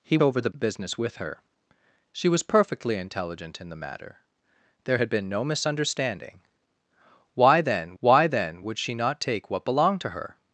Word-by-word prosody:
He 160 - +2
over 135 -4 +3
the - - -1
business 105 -9 -5
with 115 0 -5
her. - - -9 0.7
She 180 - 0
was 170 -1 +2
perfectly 200 - +1
intelligent 85 -3 -9
in 85 - -14
the 80 - -13
matter; 80 - -13 0.7
there 130 -1 +1
had 120 -2 0
been 100 -4 -2
no 100 +1 -3
misunderstanding. 150 - -2 0.9
Why - - +7
then 85 +3 -3
why 125 +6 +7
then 85 - -3
would 110 +1 -8
she 120 - -3
not 115 +1 -2
take - - -3
what - - -5
belonged 150 +9 +2
to - - -5
her? - - -11
120 Hz, 170 wpm, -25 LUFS, 95-150 Hz, 0.9 s, Why